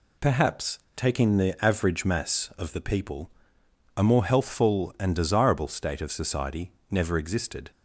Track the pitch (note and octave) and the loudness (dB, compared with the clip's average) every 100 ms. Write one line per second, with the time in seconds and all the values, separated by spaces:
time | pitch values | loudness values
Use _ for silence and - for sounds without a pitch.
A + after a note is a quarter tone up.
0 | _ _ C#3+ C3 D#3 - - - _ - | _ _ 0 2 2 0 -10 -12 _ -2
1 | B2+ B2 A2+ G2+ F#2 - A2 G#2 G2 E2+ | 0 4 4 4 2 2 0 2 0 0
2 | F#2 E2+ - - - - F2 - - G#2 | 0 -2 -2 -6 -6 -10 -8 -8 -4 -4
3 | - C#2+ E2+ _ _ _ _ _ _ - | -4 -10 -12 _ _ _ _ _ _ 0
4 | G#2 A#2+ F#2+ C3 - - A2+ G2+ F2 - | 4 4 4 0 0 0 2 2 -4 -4
5 | F#2+ F2 D#2+ G#2 B2+ - D2 - D#2+ C#2 | -2 0 2 2 4 2 -4 -6 -6 -6
6 | D#2 - D#2+ D#2 C#2 D#2 F2+ _ _ F#2+ | -8 -6 -6 -4 -4 -6 -10 _ _ -2
7 | E2 E2 D#2 A2 - - D2 _ | 0 -2 -2 -4 -4 -12 -14 _